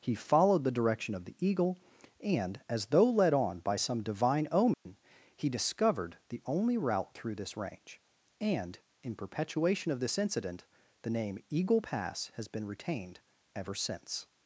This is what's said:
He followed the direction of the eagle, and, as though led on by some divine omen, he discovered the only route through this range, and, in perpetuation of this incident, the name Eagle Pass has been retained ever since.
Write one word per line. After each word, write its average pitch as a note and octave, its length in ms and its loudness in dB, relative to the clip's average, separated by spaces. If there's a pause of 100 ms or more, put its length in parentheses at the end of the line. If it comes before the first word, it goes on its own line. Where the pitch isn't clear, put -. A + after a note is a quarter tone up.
He A#2+ 140 0
followed E3+ 480 4
the C3 80 2
direction A2+ 440 2
of F2+ 100 -8
the - 140 -14
eagle, F3+ 380 2 (420)
and, G#2+ 480 -2
as A2+ 200 -2
though F3 180 8
led G3+ 280 4
on G2 260 0
by G2 180 0
some A2+ 280 -2
divine A#2+ 480 2
omen, F3+ 460 2 (380)
he D3 140 -2
discovered A#2+ 680 0 (120)
the A#2+ 160 -8
only A3 320 0
route A2 360 0
through A2 220 -6
this G2 220 -8
range, - 440 -10 (400)
and, A#2 380 -2 (240)
in A#2+ 120 -6
perpetuation D#3+ 760 -2
of B2+ 100 -2
this B2 160 -2
incident, F#2+ 480 -4 (380)
the A#2 80 -4
name A2 280 -2 (100)
Eagle F#3 320 2
Pass - 560 -6
has G#2+ 120 -8
been G#2+ 200 -8
retained G2+ 540 -8 (340)
ever G2 200 -6
since. - 520 -8 (200)